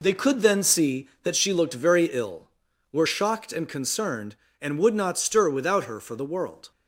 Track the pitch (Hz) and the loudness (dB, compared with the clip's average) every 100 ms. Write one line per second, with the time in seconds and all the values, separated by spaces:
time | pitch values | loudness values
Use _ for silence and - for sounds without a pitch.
0 | 175 190 269 269 208 202 185 175 147 131 | 0 2 0 4 4 4 2 4 2 0
1 | - _ 180 170 196 180 160 127 165 175 | -8 _ -4 -2 0 2 0 2 4 4
2 | 170 131 104 85 _ _ _ _ _ 143 | 4 0 -6 -10 _ _ _ _ _ -2
3 | 160 - 208 220 - 160 156 143 127 - | 0 0 -2 -2 -6 -8 -6 -6 -4 -4
4 | 208 117 104 - _ _ 143 147 214 214 | -4 -6 -8 -14 _ _ -6 2 2 2
5 | 185 175 - 220 180 135 156 196 120 107 | -2 -2 0 2 2 0 0 0 -2 -12
6 | - 113 139 180 135 80 - _ | -10 -10 -6 -6 -6 -10 -20 _